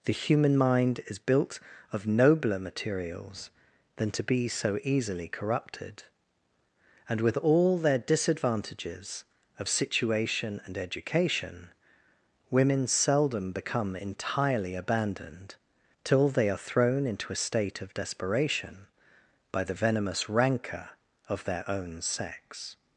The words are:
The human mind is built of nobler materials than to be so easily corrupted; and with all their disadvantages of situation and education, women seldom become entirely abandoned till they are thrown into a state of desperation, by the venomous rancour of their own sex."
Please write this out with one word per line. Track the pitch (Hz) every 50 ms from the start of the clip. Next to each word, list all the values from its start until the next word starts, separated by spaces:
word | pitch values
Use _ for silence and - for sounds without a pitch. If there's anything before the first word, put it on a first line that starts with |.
| _
The | - 110
human | - - - 151 151 147 143 139
mind | 135 135 127 127 127 127 127 120 - -
is | - 107 98
built | _ - 127 139 165 - - - - - - - - _ -
of | 107 95
nobler | 107 107 113 123 147 160 156 143 113 101
materials | 95 95 90 _ - - 110 98 92 90 85 87 98 101 98 95 - - - _ _ _ _ _ _ _ _ _
than | - 110 107
to | - - 104
be | - 127 123 120
so | 113 - - - 107 98 104 -
easily | 139 135 139 120 107 92 87 85
corrupted; | 82 - - 104 104 117 131 - - - - - 98 104 - - _ _ _ _ _ _ _ _ _ _ _ _ _ _ _ _ _ _ _ _
and | - 120 107
with | 113 117 107
all | - - 160 156 170 180 185 185
their | 175 160 151 135 127
disadvantages | - - 156 156 - - 156 - - 127 113 110 - - - - - 87 87 92 98 - - - - _ _ _ _ _ _ -
of | 101
situation | - - - 143 - - - 120 110 110 107 113 110 - - - 110 101 104 -
and | - 92
education, | 95 92 87 - 85 - - - 165 185 160 - - - 85 87 90 87 87 _ _ _ _ _ _ _ _ _ _ _ _ _ _ _ _
women | 127 127 135 139 139 135 131
seldom | 120 - - - - 139 147 151 139 120 104 95 95
become | 92 98 - - - 120 107 95 92
entirely | 92 101 101 95 - - - - 139 139 139 131 110 95 90 90
abandoned | 92 90 - 113 113 110 104 92 - - 76 76 90 95 - - _ _ _ _ _ _ _ _ _ _
till | - 139 135 143 143
they | 131 135 113 101
are | 95 - -
thrown | - - 123 123 120 131 139 143
into | 127 101 - - - 95
a | -
state | - - - 113 104 95 - -
of | 101 95 -
desperation, | - 90 - - - 92 92 101 127 151 143 - - - 92 78 95 101 _ _ _ _ _ _ _ _ _ _ _ _ _
by | - 95 92
the | 90
venomous | 92 90 110 113 110 107 104 95 85 - - -
rancour | 104 117 127 135 131 120 - - - 87 85 - - _ _ _ _ _ _
of | - 104 95 -
their | - 90 87 -
own | - 98 98 90 87 82 82
sex." | - - - - 107 85 - - _ _ - - - - - _ _ _ _